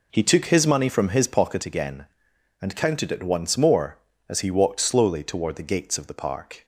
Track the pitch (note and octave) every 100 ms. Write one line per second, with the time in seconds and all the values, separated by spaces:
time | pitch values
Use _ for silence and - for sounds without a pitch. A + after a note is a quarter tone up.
0 | _ - G#2 F3 - E3+ D3+ C#3 C3 -
1 | G2 A#2+ B2+ - F#2 F#2+ F2+ E2 C#2+ C2+
2 | C#2 _ _ _ _ _ G2 - D#3+ D#3
3 | - - F2+ F2 E2 - D#3 G#2 C#2+ -
4 | _ _ _ G2+ G2 F#2 G2 - - B2
5 | G#2+ D#2+ D2 F2+ E2 D#2 D#2+ F#2 - -
6 | D2 - D2 C2+ - -